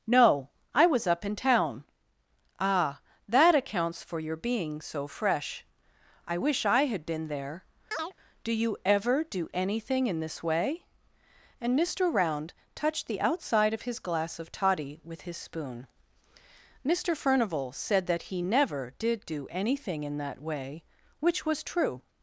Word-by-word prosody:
"No; 220 - +7 0.2
I 305 +7 +8
was 250 - +2
up 170 0 +2
in 205 +1 -2
town." 255 +3 +2 0.8
"Ah! 185 -7 +2 0.3
that 300 +10 +8
accounts 175 - 0
for 165 - -6
your 160 0 -4
being 160 -6 -3
so 145 -2 -5
fresh. 145 - -1 0.6
I 170 +1 -2
wish 285 +7 +1
I 260 +4 +5
had 205 - -3
been 160 -1 -3
there. 145 +3 -6 0.8
Do 230 - -3
you 225 -1 0
ever 225 +9 +4
do 185 - -5
anything 220 +8 0
in 175 -7 -1
this 160 0 -6
way?" 170 - 0 0.8
and 245 +2 +2
Mister 350 +2 +2
Round 160 - 0 0.2
touched 310 +1 -1
the 215 -4 -4
outside 220 -10 +2
of 220 - -4
his 245 -1 -5
glass 165 -2 -2
of 165 0 -10
toddy 155 -7 0
with 165 -2 -11
his 175 0 -8
spoon. 130 -6 -8 1.0
Mister 345 +3 +1
Furnival 225 - +1
said 190 - 0
that 170 -1 0
he 180 -2 -4
never 175 - +1
did 230 -1 -1
do 150 -4 -5
anything 190 - -2
in 145 0 -4
that 145 -2 -5
way, 150 0 -6 0.4
which 345 +3 +2
was 310 -2 0
true. 230 - -1
190 Hz, 155 wpm, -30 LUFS, 160-250 Hz, 1.0 s, I